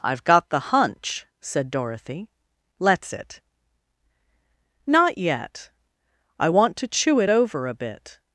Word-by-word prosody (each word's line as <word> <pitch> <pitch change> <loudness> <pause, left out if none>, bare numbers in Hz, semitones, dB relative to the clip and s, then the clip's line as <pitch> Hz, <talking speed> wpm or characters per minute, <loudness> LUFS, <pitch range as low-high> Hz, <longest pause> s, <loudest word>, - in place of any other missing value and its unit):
"I've 125 -1 -3
got 170 0 +5
the 150 - 0
hunch," 260 - -1
said 140 -4 -5
Dorothy. 130 - -8 0.5
"Let's 190 -1 +1
it." - - -13 1.5
"Not 330 +4 +4
yet. 155 -9 -5 0.7
I 160 - +1
want 205 +8 +3
to 260 - -6
chew 295 +2 +2
it 205 -1 +1
over 215 - +1
a 125 - -6
bit. 115 -2 -13
170 Hz, 130 wpm, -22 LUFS, -, 1.5 s, got